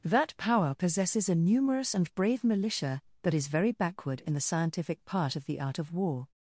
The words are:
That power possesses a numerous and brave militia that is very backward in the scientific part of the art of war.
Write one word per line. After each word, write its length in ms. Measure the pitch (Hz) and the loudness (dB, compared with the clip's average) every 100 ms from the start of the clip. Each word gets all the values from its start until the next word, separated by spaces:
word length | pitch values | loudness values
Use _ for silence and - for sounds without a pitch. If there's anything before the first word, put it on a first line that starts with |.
That 320 | 165 226 311 - | 2 2 2 -4
power 360 | 208 233 156 | 2 2 2
possesses 560 | 139 180 180 185 220 196 | 0 0 0 0 0 2
a 80 | 170 | 2
numerous 580 | 170 240 269 262 262 | 4 4 2 0 -2
and 220 | 190 170 | 0 -2
brave 300 | - 196 247 | 0 0 2
militia 580 | 233 202 214 - 143 135 - - | 2 2 0 -2 -4 -4 -8 -4
that 100 | 175 | 0
is 140 | 156 143 | 0 0
very 240 | 156 214 | 0 0
backward 500 | 226 175 185 139 131 - | 0 -4 -2 -6 -6 -2
in 60 | |
the 60 | 143 | -2
scientific 640 | - 165 165 175 165 165 - | 0 0 0 -2 -4 -6 -4
part 300 | 190 143 151 | -2 0 -2
of 100 | 139 | -6
the 140 | 143 | -4
art 200 | 139 131 | -4 -4
of 120 | 156 | -6
war. 360 | 170 190 127 135 _ | -2 -2 -2 -8 _